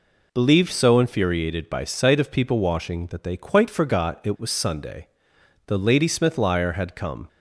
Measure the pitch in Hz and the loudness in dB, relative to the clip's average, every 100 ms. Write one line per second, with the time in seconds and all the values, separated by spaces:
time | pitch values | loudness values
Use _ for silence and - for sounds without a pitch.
0 | _ _ _ 123 123 160 180 - 123 120 | _ _ _ 0 4 4 4 2 4 6
1 | 123 - 90 85 80 82 78 65 67 - | 4 0 0 0 -2 -4 -6 -8 -6 0
2 | 127 147 143 - 123 120 90 82 - 85 | 2 2 0 -2 0 0 0 -2 -4 -8
3 | 87 87 90 90 - 202 233 - 135 95 | -6 -8 -8 -8 0 2 2 -2 0 0
4 | 82 - 107 101 - - - 78 60 50 | -2 -4 -6 -6 -6 -4 -4 -4 -8 -14
5 | - _ _ _ _ _ - 101 101 135 | -18 _ _ _ _ _ -6 -2 2 2
6 | 160 - 165 151 98 90 87 85 87 - | 2 0 -2 0 0 0 -2 -4 -6 -8
7 | 85 60 - _ | -10 -10 -14 _